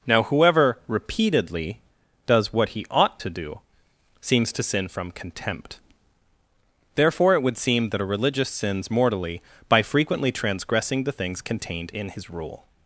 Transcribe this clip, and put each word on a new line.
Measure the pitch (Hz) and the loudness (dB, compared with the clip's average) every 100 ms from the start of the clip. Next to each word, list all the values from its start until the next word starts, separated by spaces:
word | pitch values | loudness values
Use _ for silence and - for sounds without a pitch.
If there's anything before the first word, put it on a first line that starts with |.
| - | 4
Now | 113 | 2
whoever | 113 143 170 160 139 113 - | 4 4 4 6 2 0 -4
repeatedly | 110 - - 220 151 87 85 80 110 _ _ _ _ | -4 -4 -2 2 2 0 -6 -6 -10 _ _ _ _
does | - 117 104 | 2 2 4
what | 113 107 | 0 -2
he | 110 95 | -4 -2
ought | 139 202 - | 2 2 0
to | 98 | -10
do | 87 76 - _ _ _ _ _ _ | -8 -10 -12 _ _ _ _ _ _
seems | - 123 113 | 0 2 2
to | - | -4
sin | 120 101 92 | -4 -4 -4
from | - 90 | -8 -10
contempt. | - 87 - - 87 - - _ _ _ _ _ _ _ _ _ _ _ | -10 -14 -8 -8 -8 -12 -20 _ _ _ _ _ _ _ _ _ _ _
Therefore | - 156 - 180 | 2 2 4 4
it | 180 | 4
would | 127 113 | 2 -2
seem | - 120 113 | 0 2 0
that | 101 | -2
a | |
religious | 98 101 131 135 131 | -2 0 0 -2 -4
sins | - 104 98 92 | -2 -2 -2 -2
mortally | 117 127 101 87 85 _ - _ | 2 2 0 -4 -8 _ -20 _
by | 113 | 4
frequently | 107 143 151 170 135 | 4 0 0 0 -2
transgressing | - 107 95 - 110 - 135 | -2 -2 -4 0 -2 0 -2
the | 135 | -4
things | - 92 90 | -4 -6 -6
contained | - 117 - 85 85 | -6 -6 -4 -8 -8
in | 104 98 | -8 -10
his | 101 87 | -10 -10
rule. | 85 78 - _ _ | -10 -10 -12 _ _